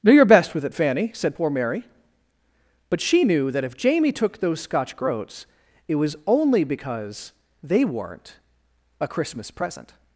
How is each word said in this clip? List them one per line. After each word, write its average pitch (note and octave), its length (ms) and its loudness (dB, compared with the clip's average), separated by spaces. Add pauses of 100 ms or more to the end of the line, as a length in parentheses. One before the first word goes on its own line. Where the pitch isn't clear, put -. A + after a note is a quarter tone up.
"Do G#3+ 100 8
your C#4+ 120 8
best F#3+ 300 6
with D3 100 -4
it, - 80 -6
Fanny," D#3+ 400 -2
said - 220 -4
poor E3 160 -4
Mary, C3+ 360 -4 (1040)
but F3 120 -2
she F4 240 2
knew D3+ 280 2
that C3 140 -2
if B2 100 -10
Jamie D4+ 360 2
took - 280 -4
those D#3+ 220 -2
Scotch - 340 -4
groats B2 500 -6 (420)
it D#3+ 80 -2
was D3+ 200 -2 (120)
only B3+ 360 2
because A#2+ 680 -8 (320)
they F#3+ 220 0
weren't G#2 520 -10 (640)
a C#3+ 80 -4
Christmas - 440 -8
present. - 420 -12 (240)